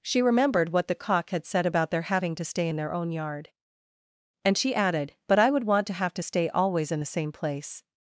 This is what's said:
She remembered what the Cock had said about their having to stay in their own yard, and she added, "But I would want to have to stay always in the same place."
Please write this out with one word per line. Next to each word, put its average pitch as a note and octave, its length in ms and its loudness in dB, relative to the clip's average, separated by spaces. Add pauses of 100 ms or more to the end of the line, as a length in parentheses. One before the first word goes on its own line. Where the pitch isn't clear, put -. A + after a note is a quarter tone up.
She - 200 0
remembered A#3+ 480 4
what F3 180 0
the F3 80 0
Cock F3 340 -2
had E3 160 -4
said F3+ 200 0
about E3 260 0
their E3 120 -2
having F3+ 320 -2
to E3 100 -6
stay E3+ 220 -2
in D#3+ 80 -2
their D#3 180 -4
own E3+ 180 -4
yard, D#3 380 -6 (960)
and G3 120 4
she C4 180 -2
added, F3 400 0 (140)
"But G3 100 6
I A3+ 120 6
would C#4 140 0
want G#3 240 2
to G3 60 -6
have F3+ 200 -2
to F3+ 80 -6
stay E3+ 280 0
always F3 420 0
in D3+ 100 -2
the D3 80 -2
same D3+ 260 -4
place." D3 500 -6 (220)